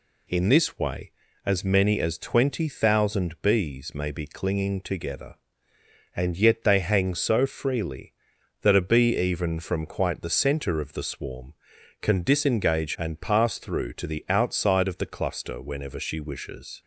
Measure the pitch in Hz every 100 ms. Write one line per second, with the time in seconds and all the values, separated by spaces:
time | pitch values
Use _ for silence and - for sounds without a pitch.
0 | _ _ _ 90 92 147 - - 73 69
1 | 85 _ _ _ - 95 95 98 101 104
2 | 82 - - 117 135 - 160 - 110 107
3 | 104 98 90 80 101 113 80 67 67 71
4 | 76 76 76 - 95 98 98 98 - 92
5 | 73 69 - - _ _ _ _ _ _
6 | _ - 90 87 110 110 - 98 87 104
7 | 95 90 - 113 135 - 135 127 85 67
8 | - _ _ _ _ _ 107 98 90 120
9 | 120 - 92 85 85 82 - 80 78 -
10 | 90 80 85 - 139 151 - 80 73 -
11 | - - 71 64 64 - _ - - _
12 | - 95 87 143 139 117 90 80 78 -
13 | 82 80 - 107 117 - - 82 60 -
14 | 78 78 - 98 120 - 104 95 92 87
15 | 92 - 73 - - 62 67 69 69 71
16 | - 80 73 69 - - - -